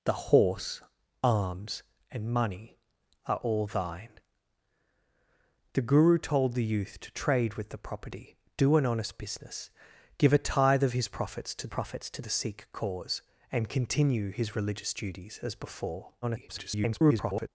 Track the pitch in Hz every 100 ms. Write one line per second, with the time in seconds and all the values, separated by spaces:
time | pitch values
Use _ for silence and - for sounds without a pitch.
0 | - 104 - 139 95 95 - - - _
1 | _ _ 127 110 92 90 107 - _ _
2 | _ 120 110 120 113 92 113 _ _ _
3 | _ _ - 104 120 107 104 104 90 85
4 | 113 - _ _ _ _ _ _ _ _
5 | _ _ _ _ _ _ _ - 117 143
6 | 165 170 - 143 131 120 110 107 98 -
7 | - - - 131 117 107 104 - - -
8 | - 110 - _ _ - 139 156 131 117
9 | 104 - 101 - - - - _ - -
10 | _ - 139 143 - 143 135 135 131 123
11 | 120 - 104 - - - 113 - 113 -
12 | - - 123 - 113 104 - - 107 90
13 | 87 - _ _ _ 127 110 135 123 -
14 | 147 120 101 95 110 110 104 104 - -
15 | 101 92 98 - - - - - 92 85
16 | - _ 120 117 - - - 107 113 110
17 | 156 113 107 98 -